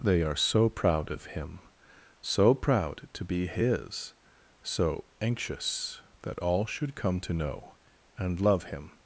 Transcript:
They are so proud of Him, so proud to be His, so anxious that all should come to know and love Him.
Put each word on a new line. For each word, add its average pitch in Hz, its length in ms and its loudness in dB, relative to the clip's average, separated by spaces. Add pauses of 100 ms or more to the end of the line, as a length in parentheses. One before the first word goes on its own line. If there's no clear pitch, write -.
They 90 200 4
are 78 120 0
so - 320 4
proud 80 440 0
of - 260 -8
Him, 78 220 -8 (640)
so 107 320 6
proud 104 580 0
to - 100 -8
be 90 220 0
His, 95 720 -2 (480)
so - 420 -2 (160)
anxious - 800 -4 (220)
that - 160 -8
all 90 260 2
should - 300 -6
come 92 240 0
to 90 140 -4
know 78 420 -4 (420)
and 90 240 -2
love 98 220 4
Him. - 420 -10